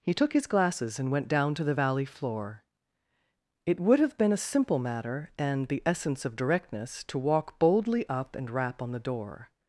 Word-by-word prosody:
He 175 - 0
took 290 - +2
his 295 -2 +3
glasses 175 - +1
and 130 0 -2
went 140 -1 0
down 145 -1 +2
to 160 - -2
the 150 -1 +1
valley 135 -1 +1
floor. 110 -6 -7 1.0
It 175 +1 +1
would 240 +10 +6
have 305 -1 +3
been 210 -2 +4
a 205 - +2
simple 275 - +1
matter 125 +5 -5
and 140 -2 -1
the 140 -1 -2
essence 150 -5 -1
of 130 -5 -5
directness 130 -5 -2
to 140 - -5
walk 155 +3 0
boldly 220 +7 +4
up 130 -1 -4
and 130 -3 -7
rap 125 0 -3
on 120 -1 -6
the 125 - -6
door. 115 -4 -7
140 Hz, 200 wpm, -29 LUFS, 125-175 Hz, 1.0 s, would